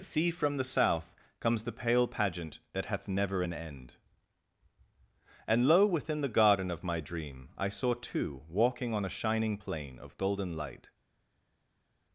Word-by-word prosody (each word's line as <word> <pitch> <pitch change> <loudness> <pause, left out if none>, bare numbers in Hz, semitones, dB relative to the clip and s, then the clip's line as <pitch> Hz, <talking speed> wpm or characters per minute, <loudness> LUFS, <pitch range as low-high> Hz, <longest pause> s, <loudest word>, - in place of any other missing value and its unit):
See 170 -2 +2
from 145 -4 -1
the 130 - +1
South 85 -9 +2 0.2
Comes 115 -2 +1
the 120 - -4
pale 120 +2 +2
pageant 85 -9 -3
that 95 - -3
hath 100 -1 -4
never 95 -1 0
an 90 -1 -1
end.' 70 -7 -9 1.5
And 120 +3 +4
lo! 180 +7 +7
within 155 -4 -1
the 140 - +1
garden 105 -5 +5
of 85 +1 -5
my 85 -2 -1
dream 75 -5 -8
I 100 - 0
saw 120 +5 +1
two 70 - -4
walking 120 +6 +1
on 105 -2 0
a 95 - -2
shining 110 -1 0
plain 75 -10 -7
Of - - -15
golden 95 -3 -1
light. 75 -5 -8
100 Hz, 160 wpm, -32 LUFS, 85-120 Hz, 1.5 s, lo